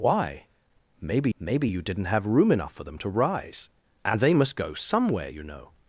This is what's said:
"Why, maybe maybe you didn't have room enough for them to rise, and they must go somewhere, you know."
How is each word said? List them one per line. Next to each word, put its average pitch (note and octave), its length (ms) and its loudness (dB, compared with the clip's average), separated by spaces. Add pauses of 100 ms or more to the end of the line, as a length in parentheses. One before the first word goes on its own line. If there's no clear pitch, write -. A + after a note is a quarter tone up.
"Why, G#2 460 0 (540)
maybe B2+ 280 0 (100)
maybe B2+ 260 0
you F2+ 160 0
didn't F#2 300 -4
have G#2 140 2
room C#3+ 260 4
enough F2+ 220 0
for - 100 -16
them D2+ 160 -12
to G#2 100 -6
rise, B2+ 600 -4 (340)
and A2 160 0
they C#3 140 6
must C#3 240 4
go D#2+ 160 -4
somewhere, B2+ 560 0
you D2+ 140 -12
know." D2 320 -14 (140)